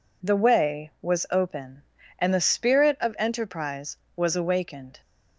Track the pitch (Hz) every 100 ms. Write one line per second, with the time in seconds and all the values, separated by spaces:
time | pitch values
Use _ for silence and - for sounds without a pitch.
0 | _ _ 180 202 226 220 147 147 151 _
1 | 170 175 - 185 180 143 131 135 _ _
2 | - - 185 185 - - 240 269 294 277
3 | 233 - 220 233 214 165 147 139 143 -
4 | _ - 170 175 170 185 180 139 131 -
5 | _ _ _